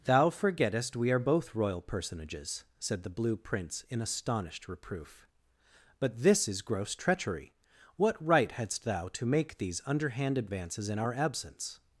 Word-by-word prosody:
"Thou 135 +6 +8
forgettest 160 - +1
we 120 +1 +2
are 125 - +5
both 150 +6 +2
royal 100 -5 0
personages," 75 -3 -6 0.2
said 90 - -2
the - - -7
Blue 115 +4 -1
Prince 90 -2 -5
in 120 -2 -3
astonished 110 -5 -3
reproof. - - -11 0.7
"But 120 -3 -2
this 205 +1 +8
is 100 +1 -3
gross 100 0 -2
treachery - - 0 0.4
what 215 +4 +4
right 160 -2 +6
hadst 110 -2 -4
thou 95 -6 -2
to 120 - -5
make 155 +4 +1
these 90 -5 -3
underhand 140 -2 0
advances 100 -1 -5
in 105 - -2
our 115 +3 0
absence?" 140 -1 -3
115 Hz, 155 wpm, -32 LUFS, 100-140 Hz, 0.7 s, Thou